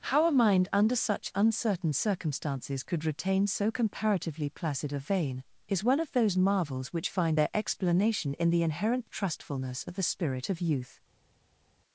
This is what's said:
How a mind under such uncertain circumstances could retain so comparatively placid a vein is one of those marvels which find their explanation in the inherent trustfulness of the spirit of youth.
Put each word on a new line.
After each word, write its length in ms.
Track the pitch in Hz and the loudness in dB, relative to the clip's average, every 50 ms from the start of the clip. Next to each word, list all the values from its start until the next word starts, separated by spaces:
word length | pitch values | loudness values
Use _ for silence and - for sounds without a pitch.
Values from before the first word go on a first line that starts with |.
| - | -4
How 200 | - 262 294 320 | 2 2 4 4
a 60 | 339 | 4
mind 360 | 294 262 233 214 196 185 185 - - | 4 4 6 6 6 4 2 2 2
under 220 | 202 208 220 247 | 2 2 2 2
such 360 | - - - 202 - - - - | 0 0 -2 -2 -4 -4 -6 0
uncertain 580 | 196 208 226 214 - - 226 196 - - 160 143 | 2 2 2 2 0 -2 -2 -2 0 0 -2 -2
circumstances 880 | - - 220 196 - - 156 139 - - 147 139 131 - - 139 135 - | 0 0 -2 -2 0 -2 -4 -4 -2 -4 -4 -4 -4 -4 -6 -6 -6 -4
could 220 | - 180 151 160 | -4 -4 -2 -2
retain 420 | 160 147 - - 190 190 190 196 | -2 -4 -2 -2 0 2 2 2
so 240 | 196 - - 202 220 | 0 0 0 -2 -2
comparatively 800 | - - 233 208 - - 214 214 208 175 - 165 147 156 151 143 | 0 0 -2 -2 -2 -2 0 0 0 0 -2 -6 -4 -2 -4 -4
placid 420 | _ - - 156 143 - - 135 | _ -4 -4 -4 -2 -2 -4 -4
a 80 | 143 139 | -4 -6
vein 440 | 139 - 196 190 160 135 127 127 - - - - _ - | -2 -2 0 0 0 -2 -4 -6 -8 -12 -20 -20 _ -4
is 160 | 202 175 202 | -4 0 2
one 160 | 240 269 294 | 2 2 2
of 100 | 320 - | 0 0
those 260 | - 254 226 208 175 | 0 2 2 4 4
marvels 540 | 185 185 196 202 196 165 147 131 131 131 - | 4 2 4 2 2 0 0 -2 -4 -4 -4
which 180 | - 165 - - | -6 -6 -6 -2
find 280 | - 196 170 165 156 | -2 0 2 2 2
their 160 | 151 151 - - | 2 2 2 0
explanation 800 | 202 - - - _ 190 175 170 180 202 226 214 - - 139 139 | -2 -2 -2 -4 _ 0 2 2 4 2 2 0 0 -4 -4 -2
in 140 | - 170 170 | 0 2 2
the 140 | 170 170 170 | 4 4 2
inherent 480 | 160 151 160 196 226 247 254 - _ | 2 0 0 0 0 0 -2 -4 _
trustfulness 760 | - - 208 175 - - - - 143 131 131 127 127 - - | -6 -4 -2 -2 -4 -6 -6 -6 -4 -4 -4 -4 -6 -8 -8
of 80 | - 180 | -8 -4
the 80 | - 185 | -4 -4
spirit 460 | - - - 180 139 131 127 - - | -4 -2 -2 -2 -2 -2 -2 -2 -4
of 120 | 185 - | -4 -2
youth. 380 | 175 165 151 131 127 - - _ _ _ _ _ _ _ _ _ _ _ _ _ _ _ _ _ _ _ | 0 0 0 0 -2 -6 -14 _ _ _ _ _ _ _ _ _ _ _ _ _ _ _ _ _ _ _